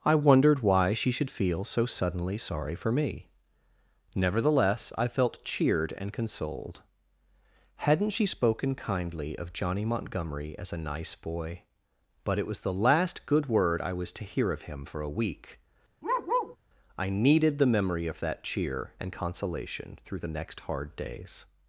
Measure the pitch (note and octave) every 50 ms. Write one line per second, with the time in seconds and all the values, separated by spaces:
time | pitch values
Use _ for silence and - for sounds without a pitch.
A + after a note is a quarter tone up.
0 | _ D#3 D#3+ D3+ C#3+ D3 C3+ C3 C3+ D3+ D3+ C3+ A#2+ G2+ F#2+ F#2+ F#2 F2+ G#2+ -
1 | - B2+ B2 - C#3+ C3 - - G2+ F2+ E2+ E2+ G2+ - - A#2+ A#2 - - -
2 | F#2 F2 E2+ F2 F2 F#2 G2 A2 - - E2+ D#2 D2 C#2 E2+ - - A2+ A#2 D3
3 | D3+ G#2+ - - - _ _ _ _ _ _ _ _ _ _ _ _ _ _ _
4 | _ _ - F#2+ F#2 F2+ F#2 A2+ A#2 D3 D3+ C3+ G#2 F#2+ G#2 A#2+ - - - -
5 | A#2+ A#2+ - - B2+ A#2+ - - - - - - E3+ C3 G2 D#2+ D#2+ D#2+ - -
6 | F#2+ G2+ - - A#2 G#2+ - - E2 D#2 C#2+ B1 - - - - _ _ _ _
7 | _ _ _ _ _ _ _ _ _ _ _ _ _ _ _ - - D3 D#3 E3
8 | G#3 G#3+ - - G#3+ - - - B2 A#2 A2+ - - C3+ C3+ - - - G2+ F2+
9 | F2 F2 E2 E2 D2 D2+ D2+ - - F2 - - G2+ F2+ F#2 G2+ G#2+ A2+ A#2+ A2+
10 | - - - F#2 E2 D#2+ C#2+ C#2+ D2 D2+ - - - - - E2+ D#2 D2+ D2 D#2
11 | E2 - - - - E2 E2 E2+ D#2+ E2 F2 F2 _ _ _ _ _ _ _ _
12 | _ _ _ _ _ G#2 G2 G2+ F#2 - G#2 - - G2+ F#2 F#2+ G#2+ B2 C#3+ D#3+
13 | F#3 F3+ - - - - D3 D#3 D3 C3 A2+ G#2 F#2 E2+ E2+ E2+ - F2 F#2 F2+
14 | F2+ - - - G2+ F#2+ - C#3 A#2+ F#2+ D#2 D2 - - D2+ C#2 C#2 - - D2+
15 | D2+ D2+ D2+ G#2+ A#2 G2 - - - - - _ _ _ _ _ _ _ _ _
16 | - - C5 B4+ - E4 A#4+ B4+ - - - _ _ _ _ _ _ _ _ -
17 | F#2 F#2+ G2 G2+ A2+ C#3 D3+ D#3+ D3+ D#3 D3 C#3 C#3+ B2+ A2+ G#2 G2 F#2 F2 E2+
18 | E2 E2 D#2 - - D#2+ D2 - - - - G#2 F2 D2 C2+ C2 G1+ - - -
19 | - F#2+ - - F2+ F2 F2 - G2+ F2+ E2+ C#2+ - - - - - - - -
20 | _ - G2 F2+ - E2 D#2 D2+ D#2 - - - - - D#2 C#2 C#2+ D2+ - -
21 | D2 A#1 A#1+ - F#2 - - - - _ _ _ _